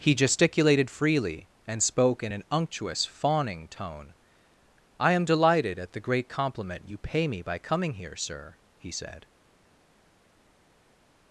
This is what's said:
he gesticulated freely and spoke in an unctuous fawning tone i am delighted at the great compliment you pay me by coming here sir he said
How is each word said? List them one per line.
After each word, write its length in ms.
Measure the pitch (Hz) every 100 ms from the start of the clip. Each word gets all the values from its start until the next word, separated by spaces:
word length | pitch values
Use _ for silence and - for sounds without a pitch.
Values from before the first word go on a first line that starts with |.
he 140 | 151
gesticulated 720 | 131 135 - 165 - 156 139 127
freely 600 | - 151 156 98 78 - _ -
and 160 | 110
spoke 400 | - - 127 120
in 100 | 110
an 100 | 104 -
unctuous 540 | 151 165 - 98 78
fawning 640 | - - 139 156 127 85 80
tone 460 | - 92 76 71 - _ _ _ _ _ _ _ -
i 140 | 147
am 140 | 180 170
delighted 520 | 160 160 170 113 90
at 140 | 90
the 80 | -
great 300 | - 127 123
compliment 580 | - 135 120 95 90 92
you 80 | 101
pay 320 | - 156 165
me 140 | 95
by 160 | 87 87
coming 340 | - 165 175 101
here 200 | 85 80
sir 400 | - 71 76 - _ _
he 140 | 92
said 340 | - 78 80 - _ _ _ _ _ _ _ _ _ _ _ _ _ _ _ _ _ _ _ _